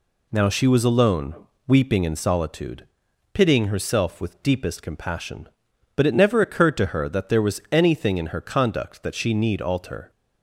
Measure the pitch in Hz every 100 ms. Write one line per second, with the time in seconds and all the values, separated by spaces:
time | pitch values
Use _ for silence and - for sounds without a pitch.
0 | _ _ _ 107 101 - 131 127 120 120
1 | 117 85 69 - - _ - 135 131 104
2 | 85 78 101 90 78 - 64 58 - _
3 | _ _ _ - 180 131 101 101 - 113
4 | 87 - 92 _ 139 131 87 - - 78
5 | - 82 - 53 - _ _ _ _ -
6 | 143 113 208 233 196 - 165 - 95 85
7 | 73 92 - 113 104 - _ 156 175 151
8 | 107 90 82 85 - 143 123 90 - -
9 | 85 - 117 107 113 98 76 90 - 60
10 | - _ _ _